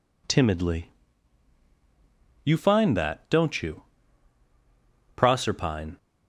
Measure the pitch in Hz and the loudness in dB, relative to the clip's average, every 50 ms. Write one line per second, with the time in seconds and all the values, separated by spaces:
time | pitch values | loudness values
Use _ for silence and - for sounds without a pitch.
0 | _ _ _ _ _ - - 151 131 110 92 85 90 85 85 82 82 _ _ _ | _ _ _ _ _ 0 2 2 4 2 2 0 -2 -2 -2 -4 -8 _ _ _
1 | _ _ _ _ _ _ _ _ _ _ _ _ _ _ _ _ _ _ _ _ | _ _ _ _ _ _ _ _ _ _ _ _ _ _ _ _ _ _ _ _
2 | _ _ _ _ _ _ _ _ _ 143 160 156 - 202 202 220 220 185 113 87 | _ _ _ _ _ _ _ _ _ -2 -2 2 2 2 4 4 2 2 0 0
3 | 78 76 78 - _ _ - 160 170 151 - - - 80 78 - _ _ _ _ | -2 -4 -6 -8 _ _ 2 2 2 0 -4 -6 -8 -8 -10 -12 _ _ _ _
4 | _ _ _ _ _ _ _ _ _ _ _ _ _ _ _ _ _ _ _ _ | _ _ _ _ _ _ _ _ _ _ _ _ _ _ _ _ _ _ _ _
5 | _ _ _ - 127 123 131 127 - 113 92 - 92 82 78 76 78 78 87 _ | _ _ _ 2 2 2 2 0 -2 -6 -6 -4 -6 -8 -6 -8 -10 -12 -14 _
6 | _ _ _ _ _ | _ _ _ _ _